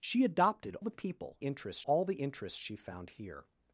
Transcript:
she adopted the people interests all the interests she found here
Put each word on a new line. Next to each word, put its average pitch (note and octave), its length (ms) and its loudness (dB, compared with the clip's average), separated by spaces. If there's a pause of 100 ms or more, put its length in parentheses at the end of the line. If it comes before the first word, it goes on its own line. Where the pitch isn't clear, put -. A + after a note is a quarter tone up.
she B3 200 4
adopted F3 580 4
the G#3+ 80 -2
people - 500 -8
interests C3+ 460 -4
all D#3 200 4
the F#3+ 120 0
interests C#3 440 -4
she - 160 -8
found F2+ 360 -10
here E2+ 340 -12 (280)